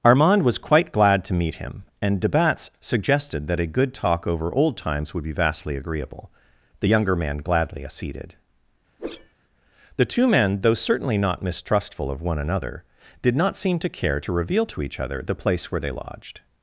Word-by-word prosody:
Armand 155 +12 +7
was 120 -8 +3
quite 155 +3 +3
glad 100 -3 +4
to 95 - -2
meet 85 -3 -1
him, - - -11 0.2
and 100 -2 0
de - - +1
Batz - - +2
suggested 100 - 0
that 85 0 -1
a 85 - 0
good 130 - 0
talk 85 -9 -1
over 85 0 -2
old 140 -4 +2
times 75 -1 -4
would 85 -5 -5
be 80 - -6
vastly 75 -2 -1
agreeable, 80 +1 -8 0.5
the - - +1
younger 105 -3 +3
man 75 -4 -3
gladly 80 +2 -1
acceded. - - -7 1.6
The 125 - +3
two 250 - +2
men, 100 - +3
though 115 +2 +5
certainly 125 - +1
not 100 -3 0
mistrustful 90 -6 -2
of 70 - -7
one 85 -2 -3
another, 85 +5 -4 0.4
did 125 +1 +2
not 190 +5 +1
seem 185 -3 +1
to 180 - -2
care 70 - -2
to 90 - -6
reveal 180 - +1
to 75 - -6
each 70 - -7
other 70 -2 -5
the - - -3
place - - 0
where - - -3
they - - -4
lodged. - - -12
95 Hz, 190 wpm, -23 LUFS, 80-125 Hz, 1.6 s, Armand